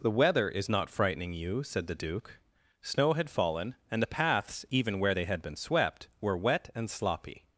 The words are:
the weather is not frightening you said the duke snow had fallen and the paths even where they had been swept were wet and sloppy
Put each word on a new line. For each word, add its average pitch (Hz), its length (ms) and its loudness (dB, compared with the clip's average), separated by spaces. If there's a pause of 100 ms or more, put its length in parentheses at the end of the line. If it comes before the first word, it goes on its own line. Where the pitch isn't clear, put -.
the 113 100 4
weather 127 380 4
is - 180 -2
not 98 220 2
frightening 90 440 0
you 87 280 -4
said 95 240 -4
the 87 100 -4
duke 80 440 -6 (420)
snow 147 320 2
had 151 160 -2
fallen 87 460 -2 (160)
and 113 100 0
the 113 60 2
paths - 640 -2
even 110 280 0
where 98 140 4
they 92 140 0
had 87 180 -2
been 76 140 -8
swept 139 500 0 (140)
were 98 160 0
wet 120 360 0
and 113 160 -4
sloppy - 560 -4 (120)